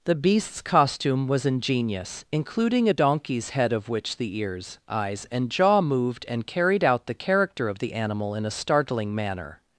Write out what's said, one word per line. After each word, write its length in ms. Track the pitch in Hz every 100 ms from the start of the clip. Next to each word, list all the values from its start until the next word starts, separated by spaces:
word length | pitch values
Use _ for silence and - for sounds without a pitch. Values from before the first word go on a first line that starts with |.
The 100 | -
Beast's 480 | 160 165 214 - -
costume 640 | - 170 139 - 143 131 131
was 180 | 135
ingenious, 800 | 139 131 - 127 117 95 90 - -
including 580 | 156 151 - 233 247 226
a 40 |
donkey's 580 | 165 143 151 - 123 -
head 240 | 135 120
of 160 | 110 104
which 260 | 113 - -
the 180 | 113 104
ears, 420 | 104 90 92 - -
eyes, 400 | 110 101 101 -
and 220 | 123 123
jaw 300 | - 185 208
moved 420 | 160 131 123 120 -
and 180 | 117 113
carried 380 | 180 175 202 160
out 200 | 123 -
the 80 |
character 540 | 117 - 190 190 - 113
of 120 | 98
the 120 | 120
animal 420 | 110 107 104 104
in 120 | 104 107
a 60 |
startling 600 | - - 147 143 120 104
manner. 460 | 107 104 92 73 - _